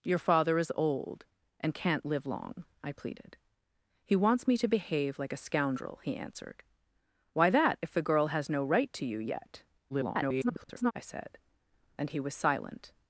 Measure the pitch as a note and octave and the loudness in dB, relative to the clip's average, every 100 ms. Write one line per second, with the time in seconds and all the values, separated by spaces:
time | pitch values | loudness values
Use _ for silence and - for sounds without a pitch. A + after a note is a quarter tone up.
0 | - F3+ - E3 D#3+ E3 E3 - D#3 C3+ | 0 0 4 4 4 2 0 0 0 0
1 | - - - _ _ _ D#3+ - F3+ D#3 | -4 -12 -16 _ _ _ -4 0 0 0
2 | D3 D3 C#3+ A2+ G1+ - E3 _ D3 D3 | 0 -2 -2 -6 -6 -12 -16 _ -12 -8
3 | - - - - _ _ _ _ _ _ | -10 -10 -16 -20 _ _ _ _ _ _
4 | _ G3 G#3 A#3+ - B3 A3+ A3 - D#3 | _ 4 6 4 4 2 2 0 0 0
5 | C#3+ C3+ C#3 C#3+ - D3+ C#3+ C3 - - | 0 -4 -6 -6 -2 0 2 0 -4 -8
6 | D3+ - - - - - _ _ _ _ | -6 -6 -8 -10 -14 -16 _ _ _ _
7 | _ _ _ D#3+ F3 B3 D#4+ - - E3+ | _ _ _ 2 6 6 4 0 -2 -2
8 | D#3+ D#3 D3+ D3+ C#3+ C#3+ C#3 F#3 C#4+ - | 2 2 4 0 -2 -2 2 0 0 -6
9 | C3 A2 A2 - - - _ _ _ C#3 | -6 -4 -4 -6 -8 -20 _ _ _ -2
10 | B2 - C3+ C3 A#3 - - - A#3+ - | 0 0 0 0 -2 -4 -14 -2 -2 -2
11 | - - - - _ _ _ _ _ - | -10 -12 -12 -18 _ _ _ _ _ -6
12 | C#3+ D3 C#3 - D#3 C#3+ - - - _ | -4 -4 -6 0 0 0 -4 -14 -18 _